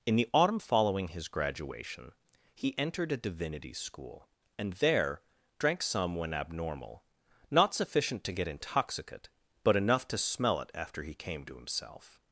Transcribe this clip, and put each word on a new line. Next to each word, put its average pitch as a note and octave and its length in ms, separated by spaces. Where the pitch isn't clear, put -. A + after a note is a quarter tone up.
In A2 100
the A#2 180
autumn F#3 260
following G2 520
his E2 180
graduation C#2 840
he C3+ 220
entered D#3+ 340
a C3 60
divinity D#2+ 560
school - 540
and G2+ 160
there F#2 480
drank D#3+ 260
some F2+ 320
when E2 180
abnormal, D2+ 720
not F3 240
sufficient C#3 500
to G2 80
get F2 160
intoxicate, - 800
but G#2 120
enough A2 320
to G#2+ 100
smell G#2+ 420
it B1+ 140
after D#2 280
he D2+ 120
came D#2 300
to C2 120
himself. - 640